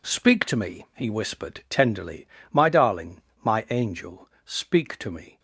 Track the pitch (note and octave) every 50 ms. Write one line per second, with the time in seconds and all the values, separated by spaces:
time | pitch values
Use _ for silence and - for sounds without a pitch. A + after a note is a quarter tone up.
0 | - - - - - B3 B3 - - - D3 A#2 G2 F2 F2+ F#2 - _ _ -
1 | C3 A2 G#2+ A2 G2+ - - _ - - - - _ _ - - C3+ A#2+ G#2 F#2+
2 | F2 E2+ D#2+ - - _ - - - _ - D3 D3+ D#3+ D3+ D#3+ C3 A2+ F#2+ F2
3 | E2 E2+ F2+ - _ _ _ _ _ A#2 A2 A2 A2 - B2 B2 A#2+ G#2+ F2 -
4 | - E2+ F2 - - _ _ _ _ - - - - _ - E3+ D#3 - - _
5 | - G#2 E2+ D#2+ D2 - _ _